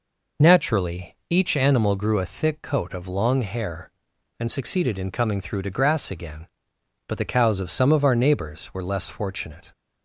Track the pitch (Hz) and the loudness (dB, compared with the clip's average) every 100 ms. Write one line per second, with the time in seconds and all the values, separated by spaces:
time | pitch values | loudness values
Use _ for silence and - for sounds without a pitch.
0 | _ _ _ _ 156 180 - 104 90 87 | _ _ _ _ 6 6 4 0 0 -6
1 | 90 _ _ 175 185 143 135 131 107 98 | -10 _ _ 0 0 2 4 4 4 2
2 | 104 107 90 - 156 151 - 123 87 92 | 0 0 -2 -2 -2 -2 -4 -4 -2 -8
3 | 92 95 113 135 101 113 98 82 - _ | -4 0 2 0 -2 -4 -6 -8 -14 _
4 | _ _ _ _ 117 - - 185 147 95 | _ _ _ _ -4 -2 -2 -2 -2 -2
5 | 95 - 113 101 - 101 95 95 139 156 | -4 -2 -2 -2 -2 -4 -4 0 0 0
6 | - 82 85 76 82 _ _ _ _ _ | -4 -6 -8 -10 -14 _ _ _ _ _
7 | - 107 104 127 117 98 90 - 131 151 | -8 -4 -2 2 2 2 -2 2 4 4
8 | 139 120 135 135 80 80 - 95 90 98 | 4 4 4 2 -2 -10 -8 -6 -2 -2
9 | - - 101 - 82 78 - _ _ _ | -4 -4 -6 -4 -10 -12 -20 _ _ _